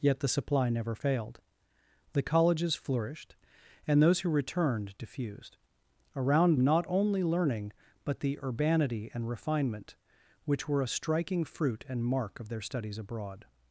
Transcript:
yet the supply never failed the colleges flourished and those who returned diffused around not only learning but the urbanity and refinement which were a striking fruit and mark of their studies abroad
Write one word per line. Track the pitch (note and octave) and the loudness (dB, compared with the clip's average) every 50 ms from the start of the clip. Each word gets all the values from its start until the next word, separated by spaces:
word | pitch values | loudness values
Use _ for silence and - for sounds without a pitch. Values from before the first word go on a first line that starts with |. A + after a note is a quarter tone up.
| - | 2
yet | C#3+ C3+ - | 2 2 2
the | - | -2
supply | B2+ - D3 - - C#3+ C3+ B2+ A#2+ | -2 -2 -2 -2 0 0 2 2 2
never | A#2 A#2 A2 A#2 A2+ | 0 -2 -2 -4 -6
failed | - - C#3 C3+ A#2+ A2 A2+ A#2 - _ _ _ _ _ _ _ _ _ _ _ _ _ _ - | -2 0 0 0 0 -2 -6 -12 -18 _ _ _ _ _ _ _ _ _ _ _ _ _ _ -4
the | C#3+ C3 | -4 -2
colleges | - D#3 E3 E3 F3 F3 D#3 E3+ E3 - | 2 2 4 4 4 4 2 0 -2 -4
flourished | - - - C3 A#2+ G#2+ A#2 D#3 - - _ - _ _ _ - - - - - - - | -4 -2 -2 -2 -2 -2 -4 -8 -12 -16 _ -20 _ _ _ -20 -20 -20 -20 -20 -10 -2
and | - D3 D3 | 4 6 6
those | D3+ E3 F3+ - | 8 6 6 4
who | - F3 | 0 0
returned | D#3 D3 B2+ - - F3+ E3+ C#3+ A#2+ A2 G#2 G2+ G2+ | 0 0 -2 -2 -2 0 0 0 0 -2 -4 -8 -10
diffused | - A#2+ - - - B2 G#2+ G2+ - - - - _ _ _ _ _ _ _ _ _ _ _ _ | -12 -14 -12 -8 -8 -8 -8 -8 -12 -16 -20 -20 _ _ _ _ _ _ _ _ _ _ _ _
around | C#3 B2+ C3 C#3+ D#3 F3 F3 D#3+ B2+ | -4 0 2 4 4 6 4 6 4
not | B2+ C#3 D#3 E3+ E3+ - | 4 4 4 2 2 0
only | F3 F#3+ G#3 G#3 G3+ F#3+ F3+ | 0 0 2 2 0 0 0
learning | E3 E3 F3 F3+ D3 A#2+ G#2+ G#2 G#2 - _ _ _ _ _ _ | 0 2 2 2 0 0 -2 -4 -8 -10 _ _ _ _ _ _
but | D3+ C3+ _ | -6 -4 _
the | - C#3 C#3 - C#3 | -2 -4 -4 -2 -4
urbanity | C3 A#2+ A#2 D3 D#3 E3 D#3+ D3+ B2 A#2+ G#2+ G#2 - - | -6 -2 0 2 2 4 2 2 2 -2 -4 -6 -6 -6
and | A#2+ A#2 A#2 | -4 -4 -4
refinement | A#2+ - - D#3 D#3 D3+ C#3+ B2 G#2+ G#2+ - - - _ _ _ _ _ _ _ _ _ _ | -4 -4 -2 -2 0 0 0 0 -2 -4 -10 -14 -20 _ _ _ _ _ _ _ _ _ _
which | D3 C#3+ C3+ - | -2 -2 -2 0
were | D3+ D3 C#3 | -2 0 0
a | C3 A#2+ | 0 0
striking | - - - - D#3 E3 E3 - F#3 F3 D#3+ | -4 -6 -2 0 0 0 0 0 -2 -2 -2
fruit | - - - E3 C3+ A2+ - - | -2 -2 -2 0 0 0 -2 -6
and | - B2+ A#2+ A#2 | -6 -4 -2 0
mark | A#2+ C3 C3+ A2+ G2+ _ - | 0 0 0 -2 -4 _ -10
of | A2+ G#2 | -8 -6
their | A#2 A2 | -6 -6
studies | G#2 - - B2 G#2+ G#2+ G2+ A2 | -6 -4 -6 -4 -4 -4 -6 -8
abroad | G#2 - A#2+ A2 G#2 G2 G2 G2+ - _ _ _ _ _ | -8 -6 -6 -6 -6 -8 -10 -12 -18 _ _ _ _ _